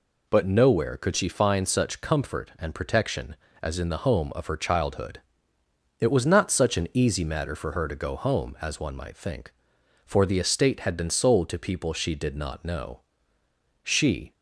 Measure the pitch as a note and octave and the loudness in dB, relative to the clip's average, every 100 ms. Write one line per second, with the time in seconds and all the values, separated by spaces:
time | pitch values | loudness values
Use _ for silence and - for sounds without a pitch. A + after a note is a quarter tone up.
0 | _ _ _ G#2+ F#2 G2 C3 F#2 B1+ B1+ | _ _ _ 2 4 6 6 6 0 -4
1 | G2 - F#2 - G#2 G2 F#2+ - - - | -2 -2 -4 2 2 4 2 0 -2 -4
2 | - D#3 B2+ C2 A1+ - E2 - - A2+ | 0 0 0 -6 -8 -10 -10 -6 0 0
3 | - - B1 C#2+ _ _ - E2 E2+ D#2+ | 0 -6 -8 -14 _ _ -4 -2 -2 0
4 | C3+ G#2 D2 E2 - D#2 - F2 D2 - | 2 2 0 -6 -6 -6 0 0 0 -6
5 | G1+ - _ _ _ _ _ _ _ _ | -10 -12 _ _ _ _ _ _ _ _
6 | A2+ C3 C3 G3+ - - B2 - E2+ B2+ | 2 4 6 4 4 2 2 2 0 2
7 | B2 F2+ D#2+ D#2 C#2 D2 D#2+ E2+ D2+ D2 | 2 2 -2 -2 -4 -6 -4 -4 -4 -4
8 | C#2+ C2+ B2+ B2 A#1+ - D#2+ D2+ D2+ C2+ | -6 -4 -2 -2 -2 -8 -8 -6 -8 -8
9 | C2 - G2 D2 - _ _ _ _ _ | -12 -10 -8 -8 -12 _ _ _ _ _
10 | _ G2+ F#2+ F#2 E2+ - C3+ A2 G#2 E2+ | _ 2 4 2 0 2 2 2 -4 -2
11 | E2+ - B2+ A2 E2 F2 - F2+ E2 D#2 | -2 2 4 4 2 -4 -4 -4 -4 -4
12 | - D2 D2+ C#2 C#2+ - E2+ E2 A1+ - | -4 -2 -4 -4 -8 -8 -6 -6 -6 -12
13 | _ _ _ _ _ _ _ _ - - | _ _ _ _ _ _ _ _ -2 2
14 | D3 C#2 - _ | 2 2 -4 _